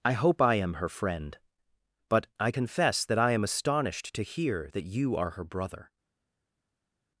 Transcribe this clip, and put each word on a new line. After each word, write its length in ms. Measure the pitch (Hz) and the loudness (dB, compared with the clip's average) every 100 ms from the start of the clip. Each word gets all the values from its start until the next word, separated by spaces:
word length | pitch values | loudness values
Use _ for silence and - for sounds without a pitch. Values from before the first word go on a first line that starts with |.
"I 100 | 120 | 0
hope 280 | 120 160 165 | 4 2 6
I 140 | 123 | 4
am 200 | 110 92 | 4 0
her 140 | 78 82 | -2 -6
friend. 480 | - 98 85 73 - _ _ _ _ _ _ _ | -2 -4 -4 -8 -12 _ _ _ _ _ _ _
But 180 | 113 - - | 0 0 -4
I 120 | 110 | -2
confess 560 | 131 120 - 156 - | 0 -2 2 2 2
that 140 | - 110 | 0 2
I 140 | 120 | 4
am 120 | 117 | 2
astonished 680 | 101 - 147 147 120 - - | 0 0 0 0 0 -4 -8
to 80 | - | -8
hear 480 | 104 - 156 92 73 | -6 -2 -2 -2 -4
that 120 | 98 | -6
you 320 | 85 110 135 87 | -4 -2 0 0
are 140 | 87 | -2
her 120 | 92 | -4
brother. 480 | 82 92 95 - - _ _ _ _ _ _ _ _ _ _ _ _ _ | -8 -4 -4 -8 -18 _ _ _ _ _ _ _ _ _ _ _ _ _